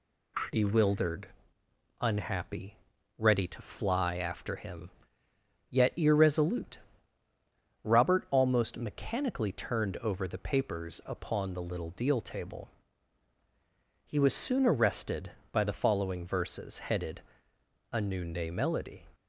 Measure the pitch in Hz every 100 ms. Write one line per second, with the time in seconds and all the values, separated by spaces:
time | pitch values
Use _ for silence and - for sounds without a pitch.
0 | _ _ _ - - 117 104 110 101 101
1 | 90 85 - - _ _ _ _ _ _
2 | 117 104 - 95 85 - 98 - _ _
3 | _ - 110 101 90 - - - 98 92
4 | 90 87 87 85 - 98 92 85 85 _
5 | _ _ _ _ _ _ _ 127 123 -
6 | 151 151 156 147 151 240 - - - _
7 | _ _ _ _ _ _ _ _ 107 113
8 | 143 113 - 135 131 123 113 110 110 -
9 | - 240 285 - 107 - - 117 104 104
10 | 113 95 95 - - 135 131 85 82 -
11 | - 123 - 107 95 90 87 87 82 -
12 | 127 131 - 101 87 87 - _ _ _
13 | _ _ _ _ _ _ _ _ _ _
14 | _ 147 139 - - 254 262 127 107 -
15 | - 80 92 - _ 110 101 - 117 101
16 | 95 90 87 95 87 - 95 - - 104
17 | 85 - - _ _ _ _ _ _ 117
18 | 101 95 85 85 82 87 147 147 - -
19 | - _